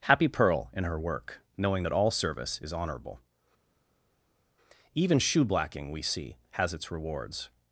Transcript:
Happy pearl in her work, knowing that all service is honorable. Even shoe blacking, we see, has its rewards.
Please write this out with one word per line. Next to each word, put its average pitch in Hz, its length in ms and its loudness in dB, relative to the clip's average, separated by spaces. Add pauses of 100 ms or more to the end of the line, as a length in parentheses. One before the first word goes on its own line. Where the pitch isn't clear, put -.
Happy 143 220 6
pearl 87 460 2
in 95 100 -2
her 82 160 -2
work, 80 420 -6 (160)
knowing 98 260 0
that 85 100 0
all 101 180 4
service 76 520 -4
is 78 100 -10
honorable. 76 480 -8 (1800)
Even 170 220 4
shoe 143 280 4
blacking, 78 460 -2
we 78 100 -6
see, 69 340 -6 (160)
has 90 220 -2
its - 160 -12
rewards. 78 600 -8 (220)